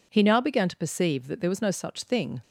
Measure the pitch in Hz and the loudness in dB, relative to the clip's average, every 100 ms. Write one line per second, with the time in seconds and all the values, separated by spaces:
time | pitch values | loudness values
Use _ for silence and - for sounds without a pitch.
0 | _ 214 208 226 285 254 185 - 160 - | _ 4 6 4 2 0 0 -2 -6 0
1 | 175 139 131 160 175 190 208 170 - - | 0 0 -4 -4 -4 -2 -4 -4 -8 -10
2 | - 247 135 131 - | -4 -2 -2 -8 -12